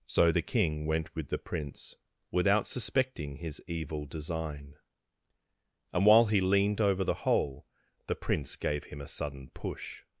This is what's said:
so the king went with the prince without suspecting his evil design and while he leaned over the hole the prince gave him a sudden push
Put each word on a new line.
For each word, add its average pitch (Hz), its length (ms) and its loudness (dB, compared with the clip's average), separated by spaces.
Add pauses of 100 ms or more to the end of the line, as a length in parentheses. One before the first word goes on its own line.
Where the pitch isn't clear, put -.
so 85 260 4
the 82 100 2
king 78 440 0
went 80 300 0
with 80 140 -4
the 78 80 0
prince - 580 -6 (360)
without 98 360 2
suspecting 78 720 -2
his 78 300 -6
evil 78 380 -4
design 76 720 -6 (1160)
and 92 120 2
while 110 200 8
he 104 160 2
leaned 98 400 2
over 98 220 2
the 87 220 -2
hole 76 400 0 (420)
the 90 80 0
prince 78 400 -2
gave 76 300 -2
him 71 140 -10
a 71 80 -6
sudden 69 460 -6
push - 500 -6 (160)